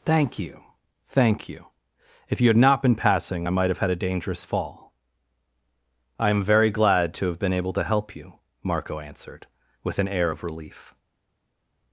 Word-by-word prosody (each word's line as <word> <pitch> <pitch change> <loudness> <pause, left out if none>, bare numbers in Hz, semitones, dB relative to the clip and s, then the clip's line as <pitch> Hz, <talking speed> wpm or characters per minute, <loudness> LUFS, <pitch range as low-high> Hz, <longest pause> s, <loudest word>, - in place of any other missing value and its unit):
Thank 150 -7 +1
you, 90 -5 -9 0.4
thank 120 -6 +2
you. - - -14 0.6
If - - -3
you 120 - +6
had 110 - +5
not 135 +2 +6
been 125 -3 +4
passing 90 -5 0
I - - -2
might 95 0 +1
have 90 - -3
had 95 - +1
a 90 0 -2
dangerous 90 -1 -4
fall." - - -6 1.3
"I 105 - +3
am 105 -1 +2
very 110 +2 +4
glad 100 -6 +3
to 95 - -3
have 85 -1 -4
been 95 -2 0
able 90 0 -2
to - - -1
help 105 -1 -2
you," - - -16 0.2
Marco 75 - -4
answered, 75 0 -15 0.3
with - - -5
an 100 - +2
air 90 -4 0
of 80 - -6
relief. 80 -2 -11
95 Hz, 175 wpm, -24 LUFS, 90-110 Hz, 1.3 s, you